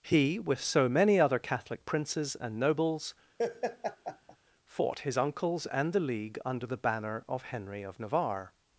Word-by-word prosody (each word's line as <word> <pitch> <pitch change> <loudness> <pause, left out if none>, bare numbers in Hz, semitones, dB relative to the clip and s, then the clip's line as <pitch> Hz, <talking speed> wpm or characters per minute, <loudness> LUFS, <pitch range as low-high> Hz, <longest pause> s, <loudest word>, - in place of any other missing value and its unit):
he, 160 +3 +4
with 140 - 0
so 130 - +4
many 195 +8 +7
other 140 -5 +6
Catholic 125 0 -5
princes 150 -2 -1
and 115 -3 -7
nobles, 155 +3 +1 1.5
fought - - -1
his 135 -3 -3
uncles 160 +5 0
and 145 +6 0
the 200 - +5
League 110 - -3
under 125 -1 -3
the 130 - -4
banner 110 0 -2
of 130 0 -4
Henry 100 -5 -8
of 95 -1 -12
Navarre. 100 -3 -1
130 Hz, 150 wpm, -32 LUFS, 110-155 Hz, 1.5 s, many